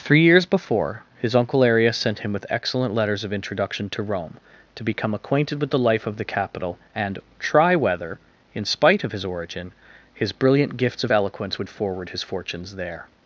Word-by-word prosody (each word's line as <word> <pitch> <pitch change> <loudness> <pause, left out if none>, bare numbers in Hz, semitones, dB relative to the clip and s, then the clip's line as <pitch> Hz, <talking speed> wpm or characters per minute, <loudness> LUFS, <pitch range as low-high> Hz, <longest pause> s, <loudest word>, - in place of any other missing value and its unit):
Three 150 +2 +7
years 170 +2 +8
before, 195 -1 -1
his 120 0 -3
uncle 125 +2 +4
Arius 115 -1 +5
sent 115 -3 -1
him 105 -2 -5
with 100 - -6
excellent 125 +1 -1
letters 105 -2 0
of 105 - -7
introduction 100 0 -4
to 95 +4 -5
Rome 95 -6 -6 0.3
to - - -12
become 110 - -2
acquainted 145 +7 -1
with 150 - -1
the 145 - +2
life 115 -2 +2
of 110 - -4
the - - -6
capital 90 -1 -4 0.2
and 100 -3 -3 0.2
try 170 +4 +5
whether, 90 - -1 0.4
in 105 - -5
spite 185 - +5
of - - -4
his 100 -2 -6
origin, 90 0 -8 0.4
his - - -3
brilliant 135 +1 +3
gifts 125 0 -1
of - - +1
eloquence 100 -2 0
would 100 - -7
forward 95 -4 -5
his - - -5
fortunes 90 +3 -8
there. 85 -3 -9
110 Hz, 190 wpm, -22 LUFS, 95-130 Hz, 0.4 s, years